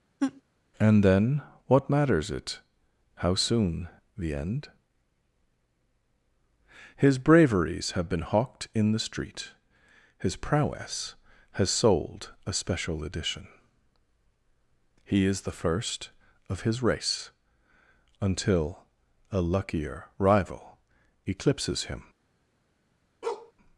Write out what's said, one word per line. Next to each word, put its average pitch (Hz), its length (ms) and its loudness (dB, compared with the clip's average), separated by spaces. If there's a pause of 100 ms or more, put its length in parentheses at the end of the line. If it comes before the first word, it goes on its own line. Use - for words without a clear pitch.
(800)
And 107 260 6
then, 107 360 4 (260)
what 135 220 2
matters 135 420 0
it - 300 -10 (560)
how 90 180 0
soon 87 540 0 (280)
the 80 180 -4
end? 92 340 -6 (2250)
His 139 220 4
braveries 117 760 4
have 87 160 -4
been 85 140 -2
hawked - 520 -2
in 107 180 2
the 107 140 -2
street; - 460 -10 (680)
his - 200 -4
prowess - 760 -4 (380)
has 98 180 0
sold - 640 0 (140)
a 87 80 -6
Special 80 500 -6
Edition; - 440 -8 (1600)
he 98 220 2
is 98 160 -2
the - 160 -10
first - 520 -4 (380)
of 98 140 -8
his 113 200 -2
race, - 500 -2 (920)
until 90 640 -2 (440)
a 95 120 0
luckier 85 640 -4 (120)
rival 95 600 2 (480)
eclipses - 580 -2
him. - 200 -12 (1700)